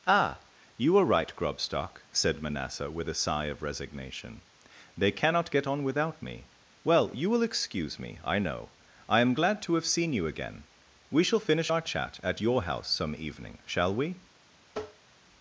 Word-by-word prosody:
"Ah, -, -, +4 dB, 0.4 s
you -, -, +5 dB
are -, -, +7 dB
right, -, -, +3 dB
Grobstock," -, -, -4 dB
said 70 Hz, -, +2 dB
Manasseh 70 Hz, -2 st, -5 dB
with 85 Hz, +2 st, -6 dB
a -, -, -3 dB
sigh 75 Hz, 0 st, 0 dB
of 75 Hz, -2 st, -6 dB
resignation. 65 Hz, -3 st, -8 dB, 0.6 s
"They 100 Hz, +1 st, +4 dB
cannot 160 Hz, +7 st, +2 dB
get 140 Hz, 0 st, +2 dB
on 140 Hz, +1 st, -1 dB
without 150 Hz, +4 st, -1 dB
me. -, -, -11 dB, 0.4 s
Well, -, -, +5 dB
you 170 Hz, +10 st, -1 dB
will 235 Hz, 0 st, +3 dB
excuse 100 Hz, -, -2 dB
me, -, -, -11 dB
I 100 Hz, -, +1 dB
know. 75 Hz, -10 st, -4 dB, 0.4 s
I 110 Hz, -, +6 dB
am 125 Hz, +1 st, +4 dB
glad 180 Hz, +9 st, +2 dB
to 170 Hz, -, 0 dB
have 165 Hz, 0 st, +1 dB
seen 165 Hz, -1 st, +2 dB
you 80 Hz, -, 0 dB
again 75 Hz, -, -7 dB, 0.5 s
we -, -, +5 dB
shall 215 Hz, +5 st, +3 dB
finish 160 Hz, -5 st, +1 dB
our 165 Hz, +1 st, +2 dB
chat 165 Hz, 0 st, -4 dB
at 90 Hz, +1 st, -2 dB
your 120 Hz, +4 st, +3 dB
house -, -, -4 dB
some 75 Hz, -1 st, 0 dB
evening, 80 Hz, -2 st, -11 dB
shall 90 Hz, +3 st, 0 dB
we? 160 Hz, +9 st, -3 dB
125 Hz, 175 wpm, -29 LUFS, -, 0.6 s, are